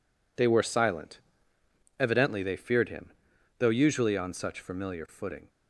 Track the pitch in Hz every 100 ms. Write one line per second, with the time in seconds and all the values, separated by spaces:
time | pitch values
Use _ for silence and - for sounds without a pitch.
0 | _ _ _ - 123 113 - 120 113 85
1 | 73 - _ _ _ _ _ _ _ -
2 | 127 117 135 104 95 87 - 120 107 78
3 | 82 _ _ _ _ _ 120 117 151 131
4 | 113 98 90 87 98 - - 92 98 87
5 | 76 - 98 76 - _